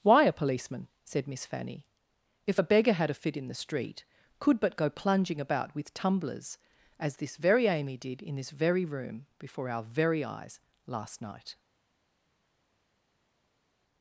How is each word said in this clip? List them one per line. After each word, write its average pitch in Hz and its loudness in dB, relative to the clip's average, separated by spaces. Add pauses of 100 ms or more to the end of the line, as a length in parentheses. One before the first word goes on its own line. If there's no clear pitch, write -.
Why, 240 10
a 185 6
policeman,' 131 -2 (160)
said 139 -4
Miss 135 -8
Fanny, 127 -8 (600)
'if 196 2
a 175 0
beggar 220 6
had 160 2
a 143 -2
fit 156 -4
in 135 -8
the - -8
street, - -8 (360)
could 269 4
but 196 0
go 147 2
plunging 190 0
about 139 -2
with - -8
tumblers, 180 -2 (400)
as 151 -4
this - -8
very 208 4
Amy 143 -2
did 127 -8
in 147 -8
this 131 -8
very 170 2
room 135 -8 (120)
before 135 -10
our 117 -6
very 156 0
eyes 104 -10 (260)
last 107 -8
night! - -12 (2500)